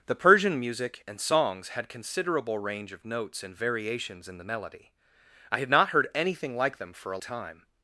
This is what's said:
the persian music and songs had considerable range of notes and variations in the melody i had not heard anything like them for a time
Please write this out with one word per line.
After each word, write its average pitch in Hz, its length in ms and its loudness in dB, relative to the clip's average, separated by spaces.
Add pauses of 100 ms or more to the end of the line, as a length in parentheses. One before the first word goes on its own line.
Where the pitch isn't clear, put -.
the 123 80 0
persian 190 440 8
music 120 480 -4
and 107 140 -12
songs 107 480 2
had 120 180 -6
considerable 127 680 -2
range 101 340 -6
of 95 140 -16
notes 113 380 -6
and 92 120 -14
variations 110 720 -4
in 92 120 -12
the 87 40 -14
melody 101 480 -8 (600)
i 110 80 0
had 131 100 -4
not 160 200 6
heard 147 260 2
anything 156 400 -2
like 131 220 0
them 90 140 -10
for 95 200 -10
a 95 80 -4
time 95 480 -10 (160)